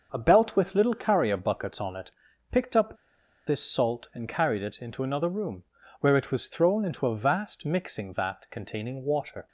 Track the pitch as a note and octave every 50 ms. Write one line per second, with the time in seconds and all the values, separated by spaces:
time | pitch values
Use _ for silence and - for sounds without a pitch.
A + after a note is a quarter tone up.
0 | _ _ - A2+ A2+ E3 F3+ A3 A3+ - - - F3 - - F#3+ G#3+ A#3+ A3+ -
1 | - - G#3 F3+ C3+ G#2+ G2+ F#2+ F#2+ A2 F#2+ - - G2 - - G#2+ F#2+ F#2 F#2
2 | F#2 - _ _ _ _ _ _ _ _ - B3 B3+ - - A#3 G#3 - - _
3 | _ _ _ _ _ _ _ _ _ - D3 - - - - - B2 A2+ A#2+ A#2+
4 | - - _ C3 A#2 A2 - - E3 D3 A2+ G2+ G2 G#2 - - B2 A#2 A2 -
5 | C3+ C3 C#3 C#3+ D#3+ F3 F3+ G#3 G#3 D#3 G2 F#2 _ _ _ _ - - - _
6 | - C#3 C#3 C3+ - - C3+ A#2+ - - - - E3 F3+ G3 A3 G#3 F3 C#3+ -
7 | - B2 A2+ G#2+ A2 C#3 D#3 G3 G#3 - - - - C#3+ E3 F#3 F#3 - - -
8 | G2+ F#2+ F#2 - F#2+ F#2 F#2+ - - _ - A2+ G2+ - - G#2+ G#2+ A#2+ C3 C3+
9 | B2+ C#3+ D3 D3 - - - G2 - _